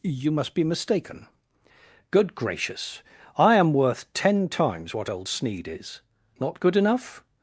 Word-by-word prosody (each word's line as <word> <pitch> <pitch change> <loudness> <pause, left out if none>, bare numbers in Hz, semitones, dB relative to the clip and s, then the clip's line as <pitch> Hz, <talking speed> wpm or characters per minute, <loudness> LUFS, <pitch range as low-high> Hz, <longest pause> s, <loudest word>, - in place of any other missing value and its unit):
"You 155 -5 -2
must 145 -4 -2
be 170 - +1
mistaken. 165 +1 -3 0.8
Good 195 -1 +3
gracious, - - -5 0.4
I 230 - +8
am 175 -6 +5
worth 135 -3 +1
ten 195 -1 +2
times 80 - -2
what - - -5
old 95 +1 -7
Sneed 100 -4 -4
is. - - -12 0.4
Not 135 +1 -5
good 180 +2 +3
enough? 215 +5 +1
165 Hz, 145 wpm, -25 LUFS, 130-195 Hz, 0.8 s, I